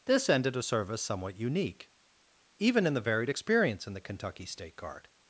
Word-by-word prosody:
This 265 +1 +4
ended 135 -1 +3
a 125 - -2
service 110 -2 -2
somewhat 95 -3 -5
unique, 130 +13 -3 0.7
even 230 -3 +5
in 155 - +2
the 130 - +1
varied 115 +3 0
experience 170 - +2
in 100 - -9
the 95 - -11
Kentucky 100 -2 -10
State - - -11
Guard. - - -13
120 Hz, 180 wpm, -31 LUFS, -, 0.7 s, even